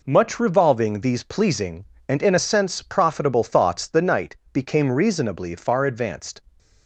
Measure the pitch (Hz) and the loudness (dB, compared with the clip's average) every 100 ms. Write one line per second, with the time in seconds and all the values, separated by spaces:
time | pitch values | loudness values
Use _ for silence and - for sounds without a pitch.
0 | - 160 233 - 233 170 165 117 110 104 | 4 2 2 -2 0 4 4 2 0 0
1 | 127 123 - - 208 139 92 82 - - | -2 -2 -6 -2 -2 0 -6 -8 -18 -18
2 | - 143 202 180 - 214 196 - - - | -6 0 2 2 2 0 -2 -6 -4 0
3 | 135 147 143 123 107 147 92 87 - 160 | 0 0 0 0 2 2 2 0 -2 0
4 | 180 123 82 - _ 143 127 151 143 127 | 2 -2 -4 -14 _ -6 0 0 2 2
5 | 220 165 117 85 87 85 - 127 139 113 | 0 0 -4 -4 -10 -6 -2 0 -2 -2
6 | 113 76 - - _ _ _ _ | -6 -6 -14 -18 _ _ _ _